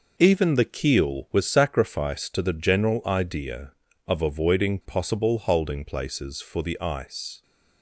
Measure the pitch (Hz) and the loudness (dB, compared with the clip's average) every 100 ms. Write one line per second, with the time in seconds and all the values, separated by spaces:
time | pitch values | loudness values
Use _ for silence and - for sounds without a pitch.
0 | _ _ 185 190 175 131 117 - 151 117 | _ _ 6 6 4 4 2 2 4 4
1 | 73 67 - 101 - 143 139 - - - | 2 -2 0 0 2 2 4 2 0 0
2 | 73 71 - - 90 80 92 95 110 113 | -4 -4 -6 -4 -2 -2 2 2 2 -2
3 | 95 95 90 78 67 60 71 _ _ _ | -2 -2 -2 -6 -6 -10 -12 _ _ _
4 | - 85 78 73 80 92 98 98 - 95 | -6 -2 -2 0 0 2 0 -4 -4 -6
5 | - 104 110 117 - 85 76 71 69 69 | -4 -2 0 -2 0 0 0 -6 -6 -6
6 | 67 - 69 69 - 85 80 82 90 67 | -6 -8 -10 -12 -8 -6 -6 -6 -6 -6
7 | - - - - _ _ _ _ | -10 -14 -14 -16 _ _ _ _